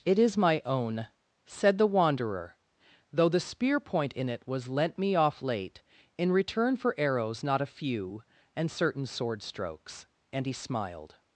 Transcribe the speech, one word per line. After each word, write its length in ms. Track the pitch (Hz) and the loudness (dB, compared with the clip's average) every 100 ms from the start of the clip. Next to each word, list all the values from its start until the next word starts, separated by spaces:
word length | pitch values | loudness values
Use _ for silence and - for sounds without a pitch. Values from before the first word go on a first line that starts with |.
"It 140 | - 190 | 4 4
is 180 | 233 | 4
my 260 | 196 180 156 | 6 4 4
own," 420 | 127 135 117 110 113 _ _ _ | 0 -2 0 -4 -8 _ _ _
said 320 | _ - 202 196 | _ 2 2 4
the 80 | |
Wanderer, 720 | 214 196 165 139 113 95 87 _ _ _ _ _ _ | 4 4 4 2 -2 -4 -8 _ _ _ _ _ _
"though 160 | 143 170 | 2 4
the 100 | 170 | 2
spear 400 | - - 254 285 | -2 -2 0 0
point 340 | - 175 143 | 0 -2 -2
in 160 | - 131 | -4 -4
it 120 | 117 - | -6 -6
was 200 | 131 127 | -6 -4
lent 300 | 135 165 - | -2 -2 -2
me 160 | 196 | 0
off 260 | 185 151 - | 4 2 0
late, 400 | 135 113 92 - _ _ _ - | -4 -2 -4 -12 _ _ _ -2
in 140 | 180 | 2
return 440 | 185 190 226 240 | 2 2 0 0
for 200 | 262 247 - | 0 -2 0
arrows 460 | 147 127 110 117 | 0 0 -2 -4
not 180 | 143 135 | -2 0
a 60 | 139 | -2
few 560 | - 143 117 92 107 _ _ _ | -4 -4 -2 -4 -10 _ _ _
and 160 | - 165 | -4 -4
certain 340 | - 160 135 | 0 -2 -2
sword 380 | 135 - 120 107 | -8 -6 -6 -6
strokes," 640 | - - 90 78 - - - _ _ | -8 -8 -8 -8 -16 -18 -20 _ _
and 120 | 135 | -6
he 80 | 131 | -6
smiled. 640 | 123 - 123 95 85 76 - _ | -6 -6 -6 -4 -10 -16 -20 _